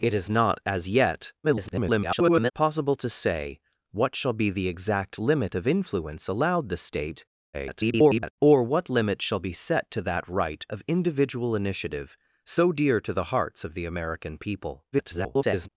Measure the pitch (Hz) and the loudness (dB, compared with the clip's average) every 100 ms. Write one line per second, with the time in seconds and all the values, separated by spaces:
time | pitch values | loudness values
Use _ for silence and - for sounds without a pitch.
0 | 117 104 90 110 110 - - 98 90 113 | 2 0 0 2 2 2 0 -2 2 2
1 | 107 80 - _ 151 127 - 139 95 110 | 2 0 -10 _ 0 0 0 -2 2 2
2 | 87 92 170 165 113 - 156 156 139 135 | 2 2 4 4 2 2 0 2 -2 -2
3 | 120 - 107 82 71 67 _ _ _ 95 | -2 -2 -2 0 -6 -10 _ _ _ -2
4 | 131 - 135 110 104 95 92 87 95 101 | -2 0 -2 0 0 0 -2 -2 -2 -2
5 | 95 - 113 156 117 92 104 190 185 95 | -2 -2 0 2 0 0 0 0 0 -4
6 | 78 78 - 98 160 175 120 87 - 80 | -4 -8 -4 -2 0 0 -2 -6 -4 -4
7 | 76 76 - _ _ 73 69 - 110 117 | -6 -8 -18 _ _ -10 -10 -2 0 6
8 | 151 117 78 _ 147 143 120 156 180 123 | 6 4 -2 _ 6 6 4 -2 0 0
9 | 107 95 - 101 95 87 - 165 - 113 | 2 0 -2 -2 -4 -6 -2 -2 -2 -6
10 | 92 87 - 92 82 78 - 104 - 175 | -2 -4 -2 -2 -2 -4 -10 -10 -2 0
11 | 175 139 135 123 120 107 98 95 85 73 | 0 0 0 0 -2 0 -2 -4 -6 -8
12 | 69 - _ _ - - 175 147 147 110 | -10 -18 _ _ -4 2 2 4 2 2
13 | - 92 87 127 82 - 82 78 85 87 | 0 -2 0 -2 -2 -4 -8 -6 -6 -4
14 | 82 80 82 78 107 98 82 67 _ 139 | -4 -6 -8 -8 -6 -6 -6 -10 _ -4
15 | - 82 95 131 127 98 - | -2 -6 -2 0 0 -2 -4